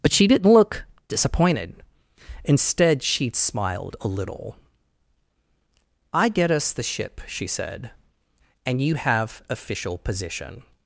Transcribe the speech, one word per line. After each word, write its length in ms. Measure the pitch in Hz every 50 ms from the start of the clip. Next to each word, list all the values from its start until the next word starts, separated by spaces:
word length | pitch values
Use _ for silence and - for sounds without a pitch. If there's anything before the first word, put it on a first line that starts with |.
But 100 | - -
she 160 | - - 202
didn't 240 | 196 262 - 180 202
look 340 | 233 220 208 - - - - - _ _ _
disappointed. 760 | _ 107 - - 131 - - 170 180 160 110 85 90 - - - _ _ _ _ _ _ _ - - - - -
Instead, 600 | - 143 139 - - - - 175 165 156 131 -
she'd 320 | - - - 143 120 -
smiled 600 | - - - - 107 101 92 90 95 92 92 - -
a 60 | -
little. 500 | 104 95 98 92 - - - - 113 - - _ _ _ _ _ _ _ _ _ _ _ _ _ _ _ _ _ _ _ _ _ _ _ _ _ _ _ _ _ _
"I 180 | - 160 202 233
get 220 | 214 185 170 165
us 220 | 165 147 - - -
the 100 | - 117
ship," 380 | - - - 101 95 - - -
she 200 | - - - 101
said. 440 | 92 - - 87 82 98 - 127 113 - - _ _ _ _ _ _ _ _ _ _ _ _ _
"And 160 | 131 127 127
you 140 | 135 156 160
have 480 | 135 - 139 117 113 113 113 - - _ -
official 480 | 123 - - - 104 - - 95 87
position. 680 | 90 _ - 104 92 92 82 - - 73 65 - - - _ _ _ _